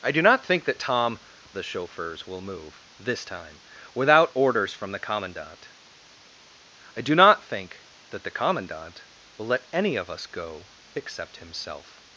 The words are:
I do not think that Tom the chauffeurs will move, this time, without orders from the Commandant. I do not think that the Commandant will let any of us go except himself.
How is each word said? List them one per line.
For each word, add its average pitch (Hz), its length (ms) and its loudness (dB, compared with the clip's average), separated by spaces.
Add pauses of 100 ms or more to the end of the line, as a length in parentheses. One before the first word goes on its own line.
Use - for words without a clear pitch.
I 131 80 0
do 151 100 2
not 240 240 6
think 175 200 0
that - 140 0
Tom 120 400 0 (360)
the 95 80 -6
chauffeurs 85 640 -8
will 92 160 -10
move, 85 420 -12 (140)
this 110 260 -4
time, 80 380 -14 (340)
without 151 400 6
orders 120 380 2
from 98 180 -8
the 98 80 -6
Commandant. 90 720 -6 (1300)
I 117 40 -8
do 135 140 2
not 190 280 8
think - 420 -10 (240)
that - 160 -10
the 98 60 -6
Commandant 95 760 -4 (320)
will 107 100 -8
let 123 260 -2
any 180 220 0
of 90 160 -4
us - 160 -10
go 82 400 -12 (280)
except - 420 -10
himself. 82 680 -14 (140)